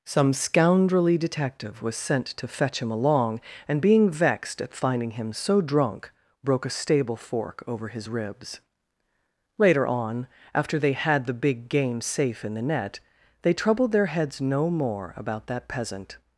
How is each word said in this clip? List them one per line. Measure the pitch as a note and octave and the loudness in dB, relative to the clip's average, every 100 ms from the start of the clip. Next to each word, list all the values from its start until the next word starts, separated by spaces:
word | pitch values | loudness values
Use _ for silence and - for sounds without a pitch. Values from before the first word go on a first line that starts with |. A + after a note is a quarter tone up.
Some | - D3+ C3+ | -2 2 2
scoundrelly | C3+ - E3+ E3+ F#3 F#3+ F#3 F3 E3+ | 2 0 4 6 6 4 4 4 2
detective | D#3+ - C3+ - G#2+ A2 | 0 -2 -4 -4 -12 -6
was | A2+ | -6
sent | A2 - C#3 | -6 -2 -2
to | A#2+ - B2+ | -2 -10 -10
fetch | - C3+ - | -2 -2 -2
him | A#2 | -4
along, | A2+ C#3 D3 A#2 A2+ - - - | 0 2 4 2 -2 -10 -16 -4
and | D3 | 2
being | F#3+ A3 G#3 | 6 8 6
vexed | D3+ E3 A2 - - | 4 2 2 -8 -10
at | G#2 | -10
finding | - C3 B2 A#2 | -2 0 0 -2
him | A2+ A2+ | -4 -6
so | G#2+ - G3+ | -6 2 2
drunk | D3+ D3 B2+ - - _ _ _ | 4 2 2 -2 -14 _ _ _
broke | C#3 B2+ | 0 0
a | C3 | 0
stable | - - D3 C3 | -6 0 2 2
fork | A2+ - A#2 G#2 - - | -6 -4 -4 -4 -8 -8
over | A#2 A2 | -6 -6
his | A#2 G#2+ | -8 -6
ribs. | A#2 G#2 G2+ G#2 - _ _ _ _ _ _ _ _ _ - | -4 -6 -8 -14 -16 _ _ _ _ _ _ _ _ _ 2
Later | G3+ C#3+ | 4 4
on, | A#2+ B2 A2 A#2+ C3 _ - | 2 -2 -2 -6 -8 _ -4
after | - D3 D#3 | -2 -2 0
they | C#3+ | 0
had | C3 D#3+ D3 | 0 0 0
the | B2 | 0
big | A#2+ C#3+ A#2+ A#2+ | -2 -2 -2 -2
game | D3 C3 A#2 | -2 0 -4
safe | - - C3+ A2+ | -4 -2 -2 -2
in | G#2+ | -8
the | A2 | -4
net, | B2+ D3+ G2+ - _ _ _ _ | -2 -2 -4 -10 _ _ _ _
they | F3 | -2
troubled | F3 G#3+ A3 B3+ | 0 2 2 2
their | G#3+ F#3+ | 2 0
heads | D#3+ D3 - | -2 -4 -2
no | C3+ C#3 E3 | -2 0 0
more | E3+ C3 G2+ F2+ F#2+ | 0 -2 -4 -8 -10
about | A2 G#2+ - | -6 -8 -6
that | B2 - | -8 -6
peasant." | B2+ A2+ G2 F#2+ - _ | -8 -6 -8 -12 -18 _